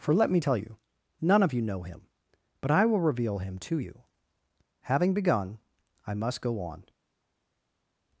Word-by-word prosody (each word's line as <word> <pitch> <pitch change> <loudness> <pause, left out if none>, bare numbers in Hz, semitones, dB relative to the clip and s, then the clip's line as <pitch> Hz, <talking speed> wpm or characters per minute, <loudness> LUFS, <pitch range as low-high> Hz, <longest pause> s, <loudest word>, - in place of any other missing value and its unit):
For 150 0 +2
let 220 - +4
me 180 -2 +4
tell 140 -5 +1
you; 110 +1 -8 0.4
none 195 +5 +5
of 170 - +2
you 120 - -1
know 100 -5 -3
him; 90 -1 -14 0.5
but 135 - 0
I 200 +8 +6
will 215 -5 +3
reveal 120 - 0
him 95 0 -7
to 165 -2 -1
you; 135 - -8 0.8
having 175 +9 +1
begun, 115 - 0 0.5
I 105 - -4
must 115 +5 -4
go 120 -4 -2
on. 85 -2 -10
125 Hz, 170 wpm, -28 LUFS, 105-170 Hz, 0.8 s, I